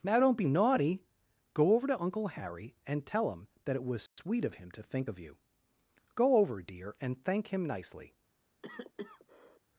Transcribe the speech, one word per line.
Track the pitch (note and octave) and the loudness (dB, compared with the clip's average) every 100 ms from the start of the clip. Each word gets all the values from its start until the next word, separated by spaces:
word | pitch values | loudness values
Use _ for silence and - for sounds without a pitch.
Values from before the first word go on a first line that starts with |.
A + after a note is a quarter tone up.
Now | F#3+ A3+ | 2 4
don't | C4 A#3 | 6 4
be | E3+ | 4
naughty! | D3+ A#3 C4 C#3+ F#3 _ _ _ _ _ | 4 4 4 2 0 _ _ _ _ _
Go | - D#3+ | 4 6
over | A3+ C4+ | 6 4
to | C4+ | 0
Uncle | F3 G#3 G#3 | 0 -2 -4
Harry | - F#2 F2 G#2+ _ - | -6 -8 -8 -12 _ -4
and | D3 | -4
tell | C#3+ G#3+ F3+ | -2 -2 -2
him | F2 G2+ _ | -4 -16 _
that | - | -4
it | B2+ | -2
was | B2 A#2 | -2 -4
sweet | - - F3 A#3 | -6 -10 -4 -2
of | C3+ | -2
him | - F2+ | -6 -18
to | G2 | -16
think | - C3 B2+ | -8 -6 -6
of | F#2 | -8
you. | D#2+ C#2 _ _ _ _ _ _ _ | -14 -18 _ _ _ _ _ _ _
Go | - B3+ A#3+ | 0 4 6
over, | F3+ G2+ | 4 -2
dear, | F2 F2+ F#2+ - | -10 -12 -12 -6
and | C3 B2+ | -6 -4
thank | - G3+ G#3 | -2 -2 -2
him | F#3+ | -4
nicely." | E3 G#2 F2 E2+ D2 _ _ _ _ _ - - - - G#3 - _ - - _ _ | -2 -6 -8 -16 -18 _ _ _ _ _ -16 -16 -16 -14 -16 -16 _ -20 -20 _ _